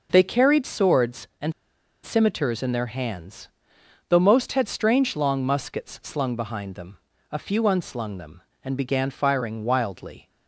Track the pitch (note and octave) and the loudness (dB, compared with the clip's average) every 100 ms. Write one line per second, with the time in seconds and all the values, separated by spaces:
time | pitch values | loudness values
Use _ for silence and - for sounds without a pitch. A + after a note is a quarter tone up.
0 | _ F#3 F#3+ A#3+ C4+ D4+ - - F#3+ C#3+ | _ 4 4 4 4 4 0 0 4 4
1 | A#2+ - - _ D#3 - _ _ _ _ | 2 -4 -20 _ -6 -6 _ _ _ _
2 | - A3+ A3 - C3+ A#2 B2+ A#2+ A#2+ C3 | -4 0 0 0 -2 -2 -2 -2 -4 -4
3 | B2 F#2 E2+ - - _ _ _ _ _ | -6 -6 -12 -18 -20 _ _ _ _ _
4 | _ F3 F#3 B3 - C4+ B3 - G#3+ B3+ | _ 4 6 4 4 -2 -2 0 2 2
5 | C4 - C#3+ C#3 C3 C#3 - - - - | 0 0 0 0 0 -2 -2 -10 -10 -16
6 | - D3 C3 A#2 A2 A2 G2+ F#2+ F2+ G2+ | -8 -4 -2 -2 -4 -6 -8 -10 -14 -16
7 | _ _ _ D3 - G#3 A3 F#3 - A#2+ | _ _ _ -10 -4 0 2 0 -2 -6
8 | G#2+ F#2+ D#2 E2 _ _ C3+ C3+ B2+ C3 | -6 -8 -12 -18 _ _ -6 -4 0 0
9 | C3+ - C#3 C#3 A#2 A2 A2 B2+ A2 F2+ | -2 -2 0 0 -2 -4 0 0 0 -6
10 | E2+ - _ _ | -14 -14 _ _